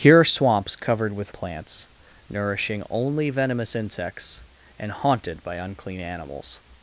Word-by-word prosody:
Here 160 +3 +12
are - - +6
swamps 105 - +5
covered 110 -3 0
with 100 0 -6
plants - - -6 0.4
nourishing 100 +1 -1
only 140 +7 0
venomous 125 -4 0
insects 110 -4 -4 0.4
and 105 -1 -6
haunted 120 - 0
by 85 - -7
unclean 95 +1 -8
animals. 85 -4 -8
105 Hz, 130 wpm, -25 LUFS, 95-130 Hz, 0.4 s, Here